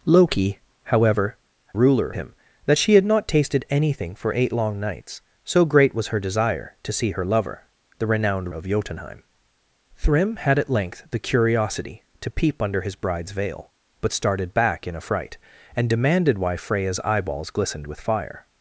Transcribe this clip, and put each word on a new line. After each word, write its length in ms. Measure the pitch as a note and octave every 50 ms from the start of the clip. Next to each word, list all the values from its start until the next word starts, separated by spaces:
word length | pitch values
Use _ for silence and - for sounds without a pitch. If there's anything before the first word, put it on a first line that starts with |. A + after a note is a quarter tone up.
| _
Loki, 560 | D#3+ E3 F3+ F3+ - - G2+ F#2+ G2 G2+ _ _ _ _ _ _
however, 520 | - - A2+ A2+ A2 G#2 G#2 G2 G#2+ - _ _ _ _ _ _ _ -
ruler 340 | G2+ B2 C#3 C3+ A#2 F2 - -
him 180 | - C#2+ B1 _ _ _ _ _ _ _
that 140 | - C#3+ -
she 160 | - - G#3+
had 100 | G3 F#3+
not 240 | G#3 A3 A3 G#3 -
tasted 380 | - D3+ C#3+ - - C3+ - _
anything 480 | C#3+ C#3+ D#3 D#3 C#3 - F#2 E2+ G2+
for 160 | - - A2+
eight 200 | - A#2 B2+ -
long 280 | A2 A#2 A2 G#2+ G#2 G2+
nights, 400 | G#2 G#2+ F2 A#1 - - - - _ _ _ _ _
so 220 | - - F3+ F3
great 280 | D3+ C#3+ C#3+ C#3 C3+ -
was 140 | A2+ G#2+ -
her 120 | - G#2+
desire 560 | F#2+ F#2+ F#2+ A2 A2+ A2+ F#2+ C#2 A1 - _ _ -
to 100 | - -
see 160 | - B2 G#2
her 160 | F2+ - F2+
lover, 380 | F#2 A2 A2+ G2 - - - _ _ _ _ _ _ _ _
the 80 | A2+
renowned 480 | G#2+ A2+ G#2+ A2 G#2 G2 F#2+ F2+ F2
of 180 | D#2+ D#2+ E2
Jotunheim. 580 | F#2 G2+ G#2+ G2+ - E2+ D#2 C#2+ A#1 G1+ - _ _ _ _ _ _ _ _ _ _ _ _ _ _ - -
Thrym 380 | - D#3+ D3 D3+ F#3 A3 A#3
had 220 | - - C#3+ C#3 C#3+
at 120 | - -
length 340 | C3 G#2+ F#2+ F2+ - - - _
the 80 | - A2
curiosity 840 | - - - B2 A2+ A2+ A#2 A2+ G#2+ G#2 - - - - - - _ _ _ _
to 80 | - -
peep 320 | - - - D#3 - _
under 180 | A2 G2 G2 F#2+
his 160 | F2+ G2+ F2+
bride's 360 | _ - F#2+ F2 E2+ E2+ F#2+
veil, 400 | G2+ G2 G2+ F#2 D2 - - _ _ _ _ _ _ _
but 140 | - G#2+ -
started 400 | - - G#2+ G2 F#2+ F#2+ F#2 -
back 320 | A#2 A#2 A2 E2+ - -
in 100 | F2+ E2+
affright 400 | D#2 - - G#2+ F#2 D2 - - - _ _ - - - - -
and 140 | A#2+ A#2+ A#2
demanded 480 | A#2 A2+ A#2+ C#3 E3+ F#3 F3 D#3 A2+ G2
why 180 | F#2 F2+ F2+
Freya's 440 | F2+ - - A2 G2+ F#2+ F#2+ F#2 -
eyeballs 500 | - G2+ A2 G#2+ F#2 - C#2+ D2 D#2+ -
glistened 360 | _ G#2 G2 - - D2+ D2
with 140 | D2 D2+ -
fire. 460 | - - A2 G#2 E2 - - - _ _ _ _